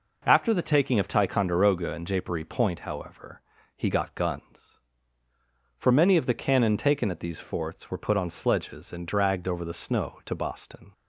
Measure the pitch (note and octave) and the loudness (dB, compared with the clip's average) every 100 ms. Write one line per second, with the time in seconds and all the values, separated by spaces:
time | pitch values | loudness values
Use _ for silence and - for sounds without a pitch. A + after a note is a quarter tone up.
0 | _ _ - D3 - G3 - D3 C3+ A#2 | _ _ 2 4 4 0 2 0 2 0
1 | - A2 G2 - F#2+ F2 G2+ F2 E2 D#2+ | 2 2 2 0 0 4 4 2 -2 -4
2 | F2 F#2+ - E2+ D#2 - A2 E2+ - D2+ | -2 -4 -2 -6 -6 -2 0 0 -6 -8
3 | - - - - _ _ _ _ G#2 E2+ | -10 -16 -18 -18 _ _ _ _ 0 0
4 | D2+ - E2+ C#2+ _ - - _ _ _ | -2 -2 -2 -2 _ -20 -20 _ _ _
5 | _ _ _ _ _ _ _ _ C3 C3 | _ _ _ _ _ _ _ _ 4 4
6 | F#3+ F3+ C3 A#2+ - C3+ A2+ G#2+ C#3+ - | 6 4 2 -2 2 2 4 2 0 0
7 | G#2+ F2 E2+ E2 - E2+ D#2+ - - F#2 | -2 -2 -6 -8 -6 -4 -4 -8 -8 -6
8 | - G2+ F2 - B2 G2+ - D#2 - F2 | 0 0 0 -2 0 0 -2 -14 -12 -10
9 | F2 G#2 G2 F#2+ F2+ F2 E2+ E2 - A#2+ | -4 0 2 0 -2 -4 -4 -6 -2 -2
10 | D#2+ - - E2 D#2 - - - - _ | -2 -8 -8 -4 -4 -6 -14 -16 -18 _